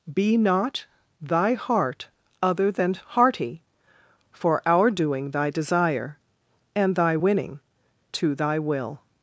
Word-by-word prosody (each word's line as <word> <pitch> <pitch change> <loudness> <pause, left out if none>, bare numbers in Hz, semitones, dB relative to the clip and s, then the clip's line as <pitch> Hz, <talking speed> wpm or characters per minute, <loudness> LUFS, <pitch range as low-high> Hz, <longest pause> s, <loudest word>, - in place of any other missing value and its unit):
Be 200 +8 +2
not 205 +4 +1 0.4
thy 170 +9 +1
heart 220 - -2 0.3
other 185 +2 +2
than 185 -1 0
hearty 240 - +1 0.7
for 165 -3 0
our 175 +7 +5
doing 145 - -2
thy 145 +1 -1
desire 155 -3 -1 0.6
and 190 -2 +2
thy 165 -2 +2
winning 185 -3 0 0.5
to 155 -5 0
thy 150 +1 -1
will." 140 -6 -4
170 Hz, 115 wpm, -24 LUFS, 150-195 Hz, 0.7 s, our